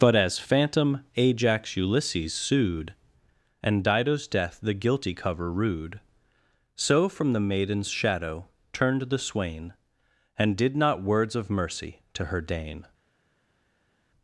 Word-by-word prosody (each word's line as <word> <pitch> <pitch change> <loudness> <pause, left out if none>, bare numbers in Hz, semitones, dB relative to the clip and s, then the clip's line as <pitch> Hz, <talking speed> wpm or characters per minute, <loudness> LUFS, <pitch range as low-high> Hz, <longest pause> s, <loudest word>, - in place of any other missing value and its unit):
But 120 -2 +8
as 95 -4 +4
phantom 140 0 +2
Ajax 120 -3 +2
Ulysses 95 - 0
sued, 90 - 0 0.7
And 105 -2 +2
Dido's 120 +9 +2
death 90 - -2
the 105 -1 -1
guilty 120 -1 -1
cover 85 -1 -4
rued, 90 -1 -3 0.7
So 160 +7 +4
from 155 -9 -1
the 115 - +1
maiden's 100 0 -1
shadow 85 -3 -2 0.2
turned 130 +1 +1
the 135 0 -2
swain, 85 -8 -5 0.6
And 105 -2 +2
did 130 +4 +2
not 150 -10 +2
words 110 +3 +1
of 115 -4 -4
mercy 90 -4 -4
to - - -4
her 90 -2 -4
deign. 80 0 -8
105 Hz, 125 wpm, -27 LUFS, 90-130 Hz, 0.7 s, But